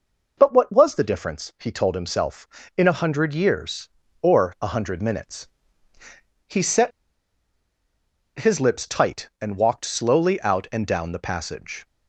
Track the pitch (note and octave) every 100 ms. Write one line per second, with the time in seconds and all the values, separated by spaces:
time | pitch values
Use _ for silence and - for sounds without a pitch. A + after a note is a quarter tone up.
0 | _ _ _ _ C4+ B3 - G#3+ C#4+ -
1 | A2 F#2+ F2 D#2 - _ A#2+ - G2 F2+
2 | F2 - D2+ - - - - - F3+ E3
3 | E3 D3 D#3 D3 G3 E2+ D#2 - - _
4 | _ _ F3 D3+ F2+ - G2+ A2+ G#2 F2
5 | A2 G2 - - - _ _ _ _ _
6 | - - _ _ _ G3 F3 - A#3+ _
7 | _ _ _ _ _ _ _ _ _ _
8 | _ _ _ - A3 F#3+ B2+ - - -
9 | A#2 - - _ A2 G2 A2 - - -
10 | A#2 D3 F3 F#3+ G#2 F#2+ - A2+ G#2 F2+
11 | E2+ F2 - F2 - D#2 - - - _